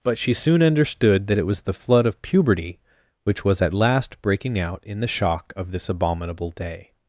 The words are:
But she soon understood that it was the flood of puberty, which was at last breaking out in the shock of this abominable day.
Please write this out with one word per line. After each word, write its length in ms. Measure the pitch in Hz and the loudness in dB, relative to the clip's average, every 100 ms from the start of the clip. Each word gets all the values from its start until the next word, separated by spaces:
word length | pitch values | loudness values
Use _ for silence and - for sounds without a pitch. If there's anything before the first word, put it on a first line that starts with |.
But 140 | 123 113 | -2 -2
she 160 | - | -2
soon 300 | 120 - 165 | 0 2 4
understood 640 | 165 151 151 - 113 95 101 | 4 4 0 2 4 4 2
that 100 | 104 | 0
it 80 | |
was 160 | 87 101 | 0 -2
the 120 | - | -4
flood 320 | 95 - 120 | -6 2 4
of 160 | 117 - | 4 -4
puberty, 580 | - 185 143 90 85 87 _ _ _ _ | 0 2 4 2 -2 -14 _ _ _ _
which 220 | - 101 | -4 0
was 160 | 98 95 | 0 2
at 120 | 87 | 0
last 480 | 95 113 131 - - | 2 2 2 -2 -6
breaking 360 | 104 98 127 107 | -2 -2 -2 -4
out 240 | 87 95 | -4 -8
in 160 | - 104 | -10 -6
the 80 | 117 | -4
shock 460 | - 95 82 - - | 0 0 -2 -6 -10
of 160 | 92 | -8
this 180 | 90 - | -8 -6
abominable 640 | 87 87 85 85 82 85 | -2 -2 -2 -6 -8 -10
day. 400 | - 85 82 - _ | -8 -10 -10 -18 _